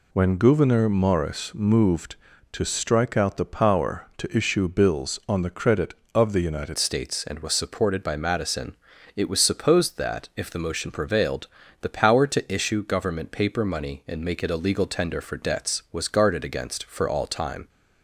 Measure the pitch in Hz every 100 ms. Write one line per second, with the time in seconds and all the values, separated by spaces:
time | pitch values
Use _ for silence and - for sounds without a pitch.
0 | _ 95 92 92 113 151 135 117 110 98
1 | 95 87 73 - - - 104 113 104 82
2 | - - - - _ - 87 - - 117
3 | 123 113 98 - 87 - 110 92 62 -
4 | - - - 113 - 107 90 92 98 76
5 | 67 - - 98 87 - 127 104 80 -
6 | _ 113 110 101 85 78 73 - - 69
7 | - - - 80 78 - - - 95 95
8 | 85 76 82 87 76 - 62 - _ -
9 | - - 87 - - - - 175 170 -
10 | 62 58 - - - 87 82 78 85 -
11 | 80 107 82 67 - - - _ - -
12 | 110 120 143 - - 98 - 107 101 95
13 | 90 80 78 - 104 - 104 82 71 69
14 | - 82 87 85 82 82 95 98 92 -
15 | 87 78 - 76 90 76 - - _ 85
16 | - 104 107 82 71 67 64 - - -
17 | 73 73 60 - 76 - - _ _ _